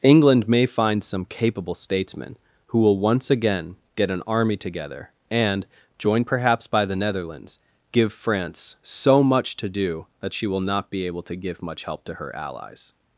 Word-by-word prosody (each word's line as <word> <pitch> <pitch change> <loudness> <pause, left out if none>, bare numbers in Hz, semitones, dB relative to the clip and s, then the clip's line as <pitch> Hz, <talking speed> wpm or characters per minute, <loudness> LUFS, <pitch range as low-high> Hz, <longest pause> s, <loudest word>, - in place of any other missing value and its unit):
England 135 -5 +8
may 120 +2 +5
find 110 -4 +1
some 95 -2 -5
capable 100 -5 -2
statesman, 95 0 -5 0.3
who 115 - +1
will 105 -3 +6
once 115 +6 +1
again 100 - +1 0.2
get 100 -3 +1
an 95 -2 -3
army 110 -1 +1
together - - -9 0.2
and, 105 -4 +1 0.3
joined 110 +3 +2
perhaps 120 -3 +1
by 105 -1 +3
the 95 0 -4
Netherlands, 95 -6 -5 0.3
give 115 -3 +3
France 100 -7 -4
so 135 0 +5
much 130 -2 +2
to 105 - -5
do 95 -4 -3
that - - -6
she 110 - -3
will 95 -1 -1
not 100 +1 -2
be 95 -2 -4
able 85 0 -6
to 85 - -9
give 90 -2 -8
much - - -8
help - - -9
to - - -9
her - - -10
allies." - - -11
105 Hz, 180 wpm, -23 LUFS, 95-115 Hz, 0.3 s, England